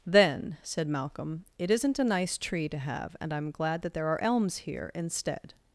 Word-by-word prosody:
"Then," 195 0 +7
said 165 -2 -2
Malcolm, 150 +4 -4
"it 175 +3 -1
isn't 270 +5 +4
a - - +5
nice 185 -7 +2
tree 165 -5 -2
to 150 - -6
have, 140 +3 -5
and 155 - -5
I'm 150 0 -3
glad 160 +2 -1
that 175 -1 -5
there 155 -1 -1
are 160 - +1
elms 225 -5 +2
here - - -7
instead." 170 -1 -3
165 Hz, 200 wpm, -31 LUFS, 155-195 Hz, -, Then